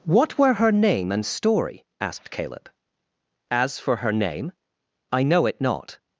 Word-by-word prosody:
"What 230 - +3
were 270 -3 +5
her 225 0 +3
name 210 - +2
and 105 +1 -1
story?" 220 - -1
asked - - -7
Caleb. - - -8 0.8
"As 125 +2 0
for 120 - 0
her 110 -2 -2
name 105 -8 -2 0.6
I 130 +1 +2
know 170 +6 +4
it - - -3
not. 130 -4 -3
135 Hz, 155 wpm, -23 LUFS, -, 0.8 s, were